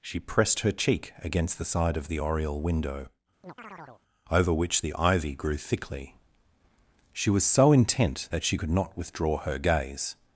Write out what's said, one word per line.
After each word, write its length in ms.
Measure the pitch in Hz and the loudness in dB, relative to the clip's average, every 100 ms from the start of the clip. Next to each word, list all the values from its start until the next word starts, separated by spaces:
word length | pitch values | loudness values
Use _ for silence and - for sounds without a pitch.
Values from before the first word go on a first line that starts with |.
She 180 | - 85 | -6 -8
pressed 420 | - - 110 - | 0 2 2 2
her 100 | 107 | 0
cheek 420 | - - 98 - - | 0 0 0 -4 -10
against 340 | 80 85 82 - | -2 0 -2 -4
the 80 | |
side 300 | - 87 85 | -4 0 0
of 120 | 80 73 | -2 -4
the 120 | 78 | -4
oriel 440 | 73 78 78 73 | -2 -2 -2 -2
window, 460 | 82 82 73 69 67 _ _ _ 180 - 226 180 147 110 _ _ - | 0 0 -2 -8 -12 _ _ _ -20 -18 -18 -18 -20 -20 _ _ -2
over 220 | 85 90 | 2 2
which 300 | 80 90 - | 2 0 -2
the 120 | 80 | -2
ivy 400 | - 87 92 76 | 0 2 2 0
grew 220 | 69 78 73 | -6 -4 -4
thickly. 600 | - - - 67 67 _ _ _ _ _ _ _ _ _ _ | -4 -6 -4 -10 -12 _ _ _ _ _ _ _ _ _ _
She 180 | - - | -4 2
was 140 | 101 | 2
so 280 | - - 139 | 4 6 8
intent 560 | 143 110 - 92 - - | 8 6 2 0 -2 -6
that 140 | 82 | -4
she 140 | - 92 | -2 -2
could 120 | 78 | 0
not 280 | 90 87 - | 0 0 -8
withdraw 400 | 82 - 80 73 | -10 -2 -2 0
her 180 | - 69 | -4 -2
gaze. 600 | 80 80 67 69 - - _ | 2 2 0 -8 -10 -10 _